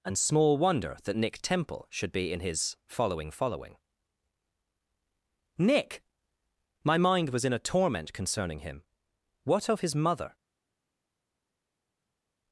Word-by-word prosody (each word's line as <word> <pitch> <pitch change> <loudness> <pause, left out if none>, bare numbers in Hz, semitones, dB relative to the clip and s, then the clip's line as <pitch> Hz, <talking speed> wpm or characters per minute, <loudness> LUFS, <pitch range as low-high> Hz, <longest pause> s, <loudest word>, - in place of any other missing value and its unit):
And 95 - -4
small 150 +7 +5
wonder 185 +5 +1
that 100 +1 -4
Nick 110 -1 -1
Temple 180 -4 -2
should - - -5
be 90 -1 -2
in 90 - -4
his 85 -3 -2
following 75 -1 -3
following. - - -5 1.8
Nick! - - +2 0.8
My 155 +2 +4
mind 180 -3 +4
was 125 0 -1
in 135 - +2
a 120 - 0
torment 180 - 0
concerning 90 -4 -3
him. 70 -3 -13 0.6
What 205 +4 +1
of 220 -3 +1
his 175 -4 0
mother? 165 +3 -1
135 Hz, 120 wpm, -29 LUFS, -, 1.8 s, small